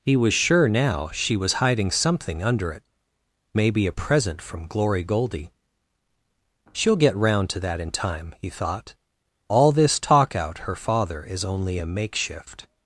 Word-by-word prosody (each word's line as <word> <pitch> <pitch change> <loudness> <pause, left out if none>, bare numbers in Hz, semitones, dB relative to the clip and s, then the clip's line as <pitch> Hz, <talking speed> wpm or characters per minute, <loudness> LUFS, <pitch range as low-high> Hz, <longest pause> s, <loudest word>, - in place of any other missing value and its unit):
He 135 - +3
was 115 -5 +3
sure 170 +3 +5
now 130 +6 0
she 115 - -1
was 95 -1 +1
hiding 120 -7 +1
something 160 - 0
under 110 -8 -1
it - - -16 0.7
maybe 110 -1 +2
a - - -2
present 125 - -1
from 80 0 -12
Glory 105 -2 -1
Goldie! 110 +8 -3 1.2
"She'll 220 0 +2
get 150 - +4
round 105 -2 +1
to 100 - -5
that 90 -2 -5
in 80 -1 -8
time," 80 +1 -5
he - - -8
thought. - - -7 0.5
"All 145 +2 +6
this 150 -1 +4
talk 145 -3 +4
out 80 -4 -5
her - - -7
father 100 -9 -3
is 95 +3 -6
only 95 -2 -4
a 85 - -7
makeshift." 105 +6 -6
105 Hz, 165 wpm, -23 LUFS, 90-130 Hz, 1.2 s, All